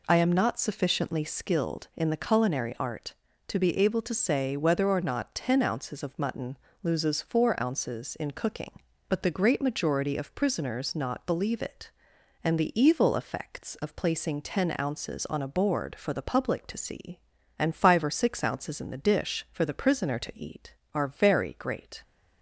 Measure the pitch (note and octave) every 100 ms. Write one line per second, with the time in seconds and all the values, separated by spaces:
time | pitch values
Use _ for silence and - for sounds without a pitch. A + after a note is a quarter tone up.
0 | - E3+ E3+ F3 A3+ - - - F3+ -
1 | D#3 D#3+ D3+ - - E3 F#2 - - -
2 | D#3+ D#3 - A3 A3 C#3+ A#2 - B2+ A2+
3 | - _ _ _ - F#3 F3+ - G#3 A3+
4 | - A3+ - C#3+ C3+ C#3+ D#3+ F3+ G3 F#3+
5 | E3 B2 - - - C4+ D#3 A2 - C#3+
6 | C#3 - C#3+ - B2+ C3+ _ _ E3+ E3
7 | D#3 D3+ - A#3 A#3+ - B2 C3 - A#2
8 | B2+ - D3 - A3 - - - _ _
9 | _ F#3 F3+ D#3+ G#3 C#4 C4+ - D#3+ C#3
10 | C#3 C#3 - - C#4 A3 C#3 A#2 C#3+ D#3
11 | B2+ A#2+ - E3+ G#3 A3+ - _ - _
12 | _ _ _ _ E3+ E3 D#3+ - C#4 E4+
13 | F3+ A#2 - - - - - - D3+ -
14 | F3 D#3+ - D3 - G3+ F3+ - C#3+ D3+
15 | - - - D3+ C3+ D#3+ G3+ B2+ C#2+ -
16 | - C#3 - C4 C4 D3+ - - - -
17 | - F3 _ _ _ - D#3 - F#3+ F3
18 | D3 - A#3+ - A#2+ B2+ - D3 B2+ C3
19 | G#3 G#3 - - - - E3 - - F#3+
20 | D#3+ A#2+ - - - - - _ _ D3+
21 | C#3 - G3+ D#3 F2+ - - A2+ - -
22 | - _ _ _